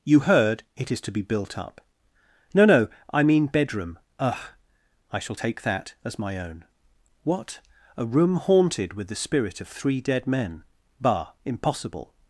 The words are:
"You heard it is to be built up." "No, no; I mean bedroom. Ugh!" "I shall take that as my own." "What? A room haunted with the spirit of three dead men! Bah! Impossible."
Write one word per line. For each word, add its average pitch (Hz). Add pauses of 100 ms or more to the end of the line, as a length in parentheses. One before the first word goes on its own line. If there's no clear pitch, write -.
"You 147
heard 127 (120)
it -
is 120
to 104
be 104
built 101
up." - (720)
"No, 202
no; 143 (240)
I 147
mean 151
bedroom. 107 (200)
Ugh!" 127 (720)
"I 101
shall -
take -
that 98 (100)
as -
my 98
own." 82 (580)
"What? 185 (360)
A 120
room 165
haunted 175
with 98
the 104
spirit 120
of 101
three 135
dead 131
men! 107 (360)
Bah! 110 (120)
Impossible." 120 (160)